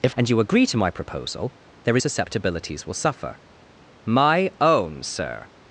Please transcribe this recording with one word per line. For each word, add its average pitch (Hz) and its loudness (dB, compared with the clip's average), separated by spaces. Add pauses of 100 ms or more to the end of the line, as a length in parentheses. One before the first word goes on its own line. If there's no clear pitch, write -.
If 127 2
and 123 2
you 117 4
agree 202 4
to - -2
my 95 2
proposal, 78 -8 (300)
there 117 2
susceptibilities 92 -4
will 80 -8
suffer" - -6 (680)
"My 147 4 (100)
own, 95 2
sir!" 60 -8 (220)